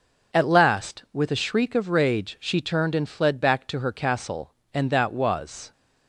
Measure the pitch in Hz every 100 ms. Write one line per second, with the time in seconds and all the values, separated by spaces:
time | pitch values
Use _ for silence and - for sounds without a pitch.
0 | _ _ _ 170 143 175 156 101 - -
1 | _ 139 147 139 - 214 247 247 185 170
2 | 139 117 98 - - 175 - 160 160 156
3 | 147 - 151 135 139 131 - 139 127 -
4 | 135 123 - 82 76 _ _ 143 135 135
5 | 117 120 127 85 76 - - _ _ _